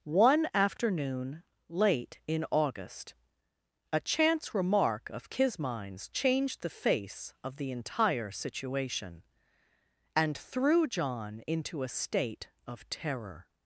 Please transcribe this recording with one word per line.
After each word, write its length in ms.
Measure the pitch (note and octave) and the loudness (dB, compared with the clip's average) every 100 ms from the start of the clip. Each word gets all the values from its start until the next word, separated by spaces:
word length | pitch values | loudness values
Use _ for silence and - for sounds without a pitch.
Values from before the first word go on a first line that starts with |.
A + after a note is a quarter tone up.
One 440 | - E3 A#3+ D#4 D#4+ | 2 6 8 8 4
afternoon 880 | G#3 G3 - A3+ F3 C#3 C3 B2+ D#3 _ _ _ | 2 2 2 0 2 0 -2 -4 -8 _ _ _
late 520 | E3+ G#3 C#3 - - | 2 4 4 -2 -10
in 180 | - D#3+ D#3+ | -4 -2 2
August 640 | D3+ D3+ G2+ F#2+ - - _ _ _ _ _ _ _ _ | 2 2 -2 -12 -12 -16 _ _ _ _ _ _ _ _
a 60 | D#3 | -2
chance 560 | - - D#4 D#4+ - | 0 2 4 2 0
remark 560 | G3+ F3+ G3+ C3 A2 - | 0 2 4 2 0 -6
of 180 | - - | -10 -8
Kismine's 800 | - C4 - C#3 A#2 G2 F#2 - | 0 0 2 -4 -4 -6 -10 -8
changed 520 | - C4 C4 C4+ - | -2 0 2 -2 -4
the 100 | E3+ | -8
face 640 | - A#3+ C3+ G2+ - - _ | -2 0 0 -2 -12 -14 _
of 140 | C3 C3 | -10 -6
the 120 | C3+ | -4
entire 640 | B2 A2+ - G#3+ B2+ G#2+ | -4 -6 2 2 2 -4
situation, 920 | - - - C3 C3+ C3 - F#2+ E2+ _ _ _ _ _ _ _ _ _ | -6 -8 -6 -4 -4 -4 -6 -8 -14 _ _ _ _ _ _ _ _ _
and 200 | D#3 D#3 | 0 0
threw 520 | D3 - B3+ C#4 E4+ D4+ | -2 -6 0 2 4 2
John 560 | - C#3 B2 G#2 G#2+ | -2 -2 -2 -6 -8
into 380 | - E3 - D#3 | -4 -4 -4 -6
a 40 | C3 | -6
state 640 | - - G3 A#2+ G#2 - _ | -6 -2 0 -2 -4 -14 _
of 240 | - A#2+ - | -14 -14 -12
terror. 580 | - D#3 C3 G#2 D#2+ - _ | -8 -4 -4 -8 -12 -16 _